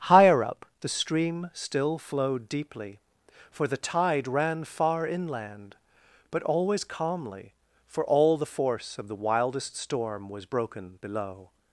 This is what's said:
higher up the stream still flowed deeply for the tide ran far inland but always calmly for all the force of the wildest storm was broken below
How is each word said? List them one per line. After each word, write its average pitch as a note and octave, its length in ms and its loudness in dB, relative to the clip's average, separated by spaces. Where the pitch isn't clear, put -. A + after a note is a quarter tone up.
higher F#3 380 10
up - 220 -8
the C#3+ 80 -6
stream E3 640 -2
still D3 460 -2
flowed C3+ 500 -2
deeply A2 520 -8
for D3 160 0
the B2+ 100 0
tide E3 500 0
ran D#3 360 0
far E3 420 0
inland A2 720 -6
but E3 100 -2
always F3+ 420 0
calmly B2+ 720 -6
for - 160 -4
all D#3 320 6
the D3 120 -4
force B2+ 500 -4
of G2+ 120 -12
the G#2 120 -8
wildest A#2+ 560 0
storm A2 500 -6
was G2 200 -12
broken G#2+ 560 -6
below G2 500 -8